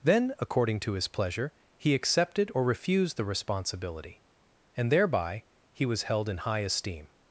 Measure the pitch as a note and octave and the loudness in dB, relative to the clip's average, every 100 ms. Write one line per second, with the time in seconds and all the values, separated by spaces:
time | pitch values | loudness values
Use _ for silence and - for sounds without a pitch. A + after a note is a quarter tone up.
0 | C#3+ A3 B3+ C4+ A#2 C3 A2+ G#2+ - F#2+ | 4 4 2 -2 0 2 2 0 -2 -2
1 | - - F#2 G2 C#3 _ _ _ D3+ C3+ | -4 -2 -2 -2 -6 _ _ _ 0 2
2 | - - F3 - - C3 B2 A2+ - F#3+ | 2 2 2 0 0 2 2 0 0 2
3 | F3+ - G2+ G2 - G2 F2+ F#2 F2+ D#2+ | 2 -2 -4 -4 -2 -2 -4 -6 -6 -8
4 | - - _ _ _ _ _ - A#2 D3+ | -12 -18 _ _ _ _ _ -2 2 4
5 | G3+ A2 E2+ G#2 _ _ _ - C3 A2 | 4 2 0 -6 _ _ _ -2 0 0
6 | - A2 G#2+ F2+ A#2 A2 G2 - G#2 D#2+ | 0 0 0 -4 -2 -2 0 -2 -4 -10
7 | D2+ _ _ | -14 _ _